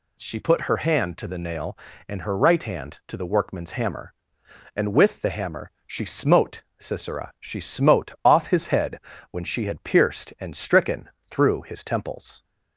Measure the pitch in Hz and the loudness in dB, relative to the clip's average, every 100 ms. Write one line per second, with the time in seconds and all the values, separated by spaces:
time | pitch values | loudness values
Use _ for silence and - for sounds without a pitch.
0 | _ _ - 110 - 165 - 110 160 151 | _ _ -8 -4 2 2 4 0 2 2
1 | 90 85 90 87 85 80 80 - - - | 0 -4 -6 -4 -4 -4 -6 -8 -18 -18
2 | - 104 92 98 147 175 113 85 67 - | -8 -6 -4 2 4 4 -2 -6 -8 -14
3 | - 98 90 104 - 92 87 - 110 62 | -12 -8 0 0 0 -8 -6 -2 -2 -4
4 | - _ _ _ _ - - - 104 107 | -12 _ _ _ _ -20 -8 -2 2 6
5 | 208 - 101 87 92 76 - _ - - | 4 4 -4 -2 -6 -8 -12 _ -10 -6
6 | 107 - 139 165 - - _ _ - 101 | -4 -2 4 4 4 -6 _ _ -8 -6
7 | - 73 - _ - 101 - - 139 117 | -4 -8 -10 _ -10 -8 -6 2 4 4
8 | - - 123 156 - 170 - 117 76 - | 2 0 4 4 2 -2 2 0 0 -6
9 | - - - 90 87 - 101 80 - 175 | -16 -20 -10 -8 -4 -4 -4 -6 2 4
10 | 104 - - - 90 78 - 180 - 67 | 4 0 -10 -10 -8 -6 4 4 4 -4
11 | - _ _ - 135 78 - - - 113 | -8 _ _ 2 2 2 -6 -12 -4 -4
12 | 78 - - - _ _ _ | -4 -10 -12 -16 _ _ _